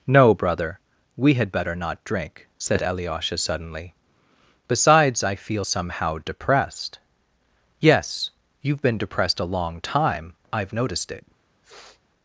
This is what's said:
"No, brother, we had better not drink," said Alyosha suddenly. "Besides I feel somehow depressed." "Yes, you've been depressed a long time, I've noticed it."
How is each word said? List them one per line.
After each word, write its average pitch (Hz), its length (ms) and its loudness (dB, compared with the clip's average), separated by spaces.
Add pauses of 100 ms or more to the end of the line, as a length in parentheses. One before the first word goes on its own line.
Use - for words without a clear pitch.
"No, 127 260 8
brother, 85 460 -2 (360)
we 139 200 4
had 110 160 -2
better 87 240 -2
not 85 280 -6
drink," - 440 -6 (100)
said 95 240 0
Alyosha 87 560 -4
suddenly. 82 560 -6 (720)
"Besides 147 560 4
I 98 120 -2
feel 101 300 -8
somehow 87 560 -4
depressed." - 800 -4 (800)
"Yes, - 500 2 (300)
you've 139 200 -4
been 117 160 2
depressed 95 420 -2
a 95 60 -2
long 87 360 -4
time, 90 540 -2 (180)
I've 104 200 -4
noticed 110 380 -6
it." - 160 -14 (1000)